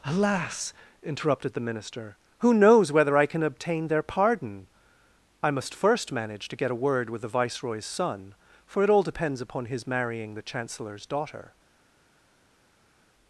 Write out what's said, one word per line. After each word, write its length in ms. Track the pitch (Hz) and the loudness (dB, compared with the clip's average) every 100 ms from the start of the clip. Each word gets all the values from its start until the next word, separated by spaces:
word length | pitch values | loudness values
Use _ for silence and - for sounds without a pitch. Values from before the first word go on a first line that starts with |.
Alas!" 680 | 135 180 202 190 131 - - - - _ | -2 0 2 2 -4 -8 -10 -12 -20 _
interrupted 500 | 170 143 151 135 143 | -8 -2 0 0 -2
the 60 | 135 | -6
minister," 580 | 117 110 - 123 107 - _ _ | -6 -6 -10 -12 -14 -18 _ _
who 160 | 240 | 4
knows 360 | 220 202 233 156 | 8 10 10 8
whether 240 | 151 151 | 4 6
I 120 | 143 147 | 4 4
can 160 | 165 | 0
obtain 440 | 156 131 - 160 160 | -2 -4 -4 -4 0
their 140 | 156 | -2
pardon? 640 | - - 208 233 113 98 92 _ _ _ _ _ _ _ | -2 0 2 0 -6 -12 -18 _ _ _ _ _ _ _
I 80 | 151 | -2
must 240 | 139 - | -2 -6
first 360 | - 196 233 - | 0 2 2 -2
manage 360 | 127 110 107 - | -6 -6 -10 -12
to 80 | |
get 160 | 123 131 | -6 -4
a 100 | 120 | -2
word 300 | 139 131 113 | 0 -2 -4
with 100 | 113 | -8
the 60 | 113 | -4
viceroy's 580 | 123 120 - 127 110 | -2 -2 -4 -8 -8
son, 480 | - - 180 101 98 - _ - | -8 -4 -4 -4 -12 -20 _ -20
for 180 | _ 202 | _ 0
it 60 | 202 | 4
all 140 | 208 | 4
depends 380 | 165 - 160 127 | 2 -4 -4 -4
upon 260 | 123 139 120 | -6 -8 -6
his 180 | 127 | -8
marrying 480 | 117 127 120 113 107 | -4 -4 -2 -6 -8
the 80 | 107 | -10
chancellor's 640 | - 131 117 - 110 104 | -8 -8 -8 -10 -12 -12
daughter." 480 | - 143 151 104 - _ _ _ _ _ _ _ _ _ _ _ _ _ _ _ _ _ | -8 -6 -6 -12 -18 _ _ _ _ _ _ _ _ _ _ _ _ _ _ _ _ _